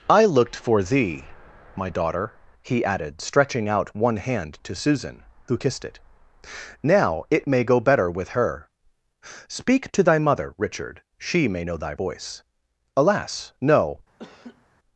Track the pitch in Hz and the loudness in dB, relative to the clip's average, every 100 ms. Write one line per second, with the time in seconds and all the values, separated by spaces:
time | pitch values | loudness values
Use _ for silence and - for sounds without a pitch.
0 | - 190 220 135 117 - - 107 90 135 | 4 4 6 4 2 -2 0 0 2 0
1 | 101 71 69 - - - - - 92 90 | 0 -4 -14 -20 -20 -20 -16 -8 -6 -2
2 | 82 85 107 - - _ - 120 101 95 | -2 -2 -6 -10 -20 _ -4 0 0 -2
3 | 78 73 - 143 139 123 104 104 90 104 | -6 -10 0 2 2 0 0 -2 -2 0
4 | 120 107 113 120 78 - - 95 147 147 | 0 0 -2 -4 -6 -12 -12 -4 0 0
5 | 73 60 - - - 123 139 - - - | -2 -14 -20 -20 -4 -2 -2 -4 -12 -16
6 | - _ _ _ - - - - 143 196 | -20 _ _ _ -20 -18 -18 -4 2 4
7 | 113 80 - 160 - 131 120 123 110 135 | 4 -2 0 0 2 0 2 2 4 2
8 | 90 87 87 127 104 71 - _ _ _ | 2 -4 -6 -2 -2 -4 -14 _ _ _
9 | _ _ - - - - - 262 - - | _ _ -20 -20 -16 -6 0 0 0 2
10 | 175 156 151 131 69 - 101 - 62 - | 4 4 2 0 -4 -6 -6 -6 -12 -14
11 | _ _ - 175 131 90 85 82 78 76 | _ _ -2 0 0 -2 -6 -6 -8 -6
12 | 92 - - - _ _ _ _ _ - | -6 -6 -14 -16 _ _ _ _ _ 0
13 | 160 208 - - - _ 135 139 80 69 | 2 0 -6 -12 -14 _ 2 4 2 -6
14 | _ _ - - 247 _ _ _ _ | _ _ -20 -20 -20 _ _ _ _